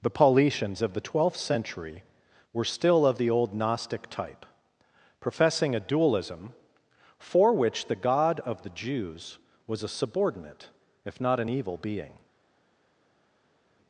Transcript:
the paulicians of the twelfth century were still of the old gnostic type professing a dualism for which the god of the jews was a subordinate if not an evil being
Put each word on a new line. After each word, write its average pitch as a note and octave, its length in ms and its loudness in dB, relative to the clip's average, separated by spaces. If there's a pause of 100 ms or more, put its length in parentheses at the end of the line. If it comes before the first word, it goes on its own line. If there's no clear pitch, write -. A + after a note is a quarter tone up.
the A2+ 80 0
paulicians C3 680 4
of G2+ 140 -2
the G#2 60 -2
twelfth E3+ 360 -2
century F2+ 640 -6 (520)
were A#2 120 -2
still E3+ 400 2
of B2 140 2
the A#2 100 2
old A#2 240 2
gnostic A2 560 -4
type - 380 -10 (720)
professing D#3 560 2
a A2 40 0
dualism G#2+ 760 0 (680)
for G#3 340 4
which B2+ 320 0
the A#2 100 -2
god C#3+ 440 2
of A#2 240 -8
the F#2+ 80 -12
jews F#2 640 -8 (300)
was G#2+ 160 -4
a G#2+ 40 -6
subordinate A#2 840 -4 (340)
if - 160 -10
not B2+ 200 0
an A2+ 100 -2
evil A2+ 300 -4
being G2 420 -8 (1700)